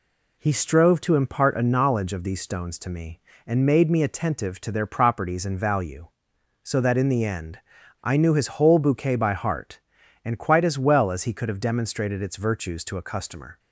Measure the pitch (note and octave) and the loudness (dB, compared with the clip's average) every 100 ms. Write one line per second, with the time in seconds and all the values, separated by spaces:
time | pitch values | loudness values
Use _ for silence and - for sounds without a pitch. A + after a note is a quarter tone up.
0 | _ _ _ _ D#3 D3 - D#3+ E3+ F3 | _ _ _ _ -2 -2 2 4 6 4
1 | - D3+ C3+ - C#3 - A#2+ B2+ C#3 A2+ | 2 2 0 2 2 2 0 2 2 0
2 | F2+ F#2+ F#2 F#2+ - F#2+ F2 E2 F#2 F2 | -2 -4 -4 -6 -6 -6 -6 -8 -8 -10
3 | E2 E2 _ - - A#2+ C3+ D3+ D#3+ E3 | -10 -16 _ -20 -4 0 4 4 4 2
4 | C#3+ - E3 D#3 G2 F#2 - G#2+ G#2+ - | 0 -2 -4 -2 -4 -6 -6 -4 -4 2
5 | A#2+ A2+ F2+ F2+ G2 F#2+ G#2 G2+ E2+ C#2 | 2 2 -4 -4 -4 -2 0 0 -4 -10
6 | E2+ _ _ _ _ _ - C3+ B2 B2 | -20 _ _ _ _ _ -4 0 2 2
7 | C3+ B2 A2 F2+ D#2+ - _ - - _ | 2 2 0 -4 -8 -14 _ -20 -20 _
8 | - C#3 E3 D3+ C3 - D3+ E3 C#3+ B2+ | -2 2 4 2 -2 2 6 6 4 0
9 | C3+ B2 A2 F#2+ A2+ C#2+ - - _ _ | 0 0 0 0 -2 -4 -8 -20 _ _
10 | _ _ A2+ A#2 - D#3+ E3+ C#3 C3 D3 | _ _ -8 -6 2 2 2 0 4 4
11 | G2+ F#2 - G#2+ A2 G2 A#2 A#2 A2+ - | 4 0 -4 -4 -4 -2 -2 -2 -2 -4
12 | G#2 G2+ G2 - G#2+ A2+ - E2 - F#2 | -4 -4 -6 -4 -2 -2 -4 -8 -6 -8
13 | - G2+ - E2 B1+ - _ | -6 -8 -8 -12 -16 -20 _